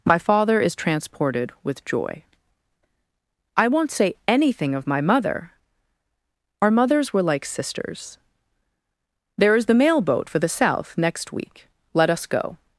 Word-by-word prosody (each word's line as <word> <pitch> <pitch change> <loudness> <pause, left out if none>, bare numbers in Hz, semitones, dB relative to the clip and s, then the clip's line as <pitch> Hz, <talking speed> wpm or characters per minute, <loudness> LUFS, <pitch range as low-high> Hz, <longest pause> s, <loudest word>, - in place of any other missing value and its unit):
My 170 - +6
father 215 +4 +3
is 175 - 0
transported 145 -6 -3
with 140 -4 -7
joy. - - -5 1.3
I - - +4
won't 305 +3 +1
say 200 -7 0
anything 230 - +2
of 135 0 -7
my 140 0 0
mother! 265 - 0 1.1
Our 205 +1 +4
mothers 260 +5 +2
were 195 -2 +1
like 150 -5 -1
sisters. - - -8 1.2
There 210 +2 +5
is 230 +1 +1
the 230 +1 +3
mail 295 +5 +5
boat - - -1
for 165 - -2
the 170 - 0
south 165 - -1
next 165 0 -2
week - - -12 0.3
let 165 0 +4
us 170 - -2
go. - - -4
200 Hz, 145 wpm, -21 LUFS, 160-240 Hz, 1.3 s, My